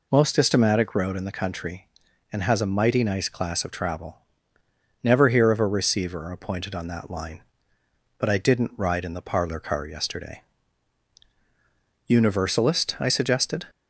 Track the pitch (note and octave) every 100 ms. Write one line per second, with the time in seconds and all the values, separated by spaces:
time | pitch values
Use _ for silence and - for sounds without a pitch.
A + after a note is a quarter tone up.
0 | _ C3+ D3+ - C#3 C3 A2 A2 A2 G#2
1 | F#2 F#2+ F#2+ - F#2+ F#2+ E2+ F2+ _ _
2 | _ _ _ G#2 F#2 G#2+ G2+ G2 A2+ B2
3 | A2+ F#2+ - - F2 F2 F#2+ - F2+ E2
4 | E2+ - _ _ _ _ _ _ _ _
5 | A#2 B2+ C#3 A#2+ A2+ G#2+ G#2 G2+ - G#2
6 | F2+ F2 E2 F2+ - F#2 F#2 F#2 E2+ E2+
7 | - F2 E2 D#2+ _ _ _ _ _ _
8 | _ _ A2 G2+ A2 B2 A#2 - F#2 F2
9 | F2+ F2 - F#2+ F2 D#2+ - D2+ D2 D2+
10 | - F2 D#2 D#2 _ _ _ _ _ _
11 | _ _ _ _ _ _ _ _ _ _
12 | - A#2+ A2+ G2 F#2 - A#2 E3+ - -
13 | B2+ - B2+ B2 - - - _